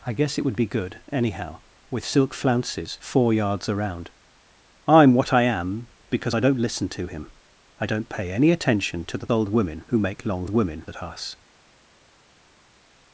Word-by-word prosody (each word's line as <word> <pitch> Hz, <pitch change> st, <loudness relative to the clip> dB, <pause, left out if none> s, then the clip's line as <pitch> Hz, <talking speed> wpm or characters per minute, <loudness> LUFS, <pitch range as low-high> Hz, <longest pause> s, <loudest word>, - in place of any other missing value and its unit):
I 125 Hz, -, -4 dB
guess 150 Hz, +4 st, -1 dB
it -, -, -2 dB
would 140 Hz, -, -1 dB
be 120 Hz, -, +1 dB
good, 95 Hz, 0 st, -5 dB
anyhow, 120 Hz, -6 st, -3 dB, 0.3 s
with -, -, -5 dB
silk 135 Hz, -2 st, +2 dB
flounces 125 Hz, -2 st, -2 dB
four 120 Hz, -4 st, +2 dB
yards 100 Hz, -2 st, -1 dB
around. 100 Hz, -5 st, -4 dB, 0.8 s
I'm 150 Hz, -3 st, +10 dB
what 130 Hz, +2 st, +2 dB
I 125 Hz, -2 st, +6 dB
am 110 Hz, 0 st, -2 dB, 0.2 s
because 120 Hz, -1 st, -2 dB
I 115 Hz, -, +2 dB
don't 130 Hz, +1 st, +3 dB
listen 115 Hz, -5 st, -2 dB
to 90 Hz, -2 st, -7 dB
him; 75 Hz, -6 st, -12 dB, 0.5 s
I -, -, 0 dB
don't 110 Hz, +1 st, -3 dB
pay 90 Hz, -, -6 dB
any 140 Hz, -, +5 dB
attention 105 Hz, -, 0 dB
to -, -, -6 dB
the -, -, -12 dB
old 110 Hz, -3 st, +2 dB
women 90 Hz, -8 st, -1 dB
who 120 Hz, -, +2 dB
make 100 Hz, +2 st, -3 dB
long 90 Hz, -4 st, -3 dB
women 95 Hz, -8 st, -1 dB
at -, -, -12 dB
us." -, -, -9 dB
110 Hz, 175 wpm, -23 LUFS, 95-125 Hz, 0.8 s, I'm